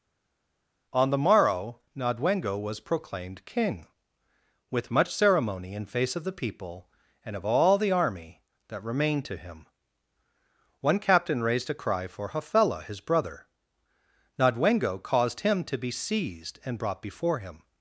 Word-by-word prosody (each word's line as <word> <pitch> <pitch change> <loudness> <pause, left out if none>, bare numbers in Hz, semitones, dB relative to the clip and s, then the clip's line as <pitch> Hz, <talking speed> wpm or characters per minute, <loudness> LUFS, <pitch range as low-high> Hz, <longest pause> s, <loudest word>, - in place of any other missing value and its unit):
On 130 +1 +3
the 140 - +2
morrow 120 - +4
Nodwengo 125 - -1
was 105 +1 -6
proclaimed 95 - -6
king 230 -3 -2 0.8
with - - -3
much - - +3
ceremony 105 - +2
in 105 0 -6
face 125 - -1
of 170 - -5
the 190 - -3
people 95 - -8 0.3
and 105 -2 -8
of 95 - -10
all 175 - +5
the 205 -1 0
army 95 - -1 0.3
that - - -9
remained 145 +5 0
to 95 - -7
him. 85 -3 -16 1.1
One 150 +8 +3
captain 175 - +4
raised 120 +4 0
a 150 - -2
cry 95 -10 -3
for 100 +2 -8
Hafela 160 - +2
his 105 -3 -10
brother. 165 +5 -1 0.9
Nodwengo 130 - +3
caused 120 0 +1
him 205 -4 +1
to 135 - -4
be 125 0 -5
seized 120 - -4
and 125 -4 -5
brought 95 -1 -4
before 165 +10 -2
him. 90 -7 -14
125 Hz, 145 wpm, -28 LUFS, -, 1.1 s, all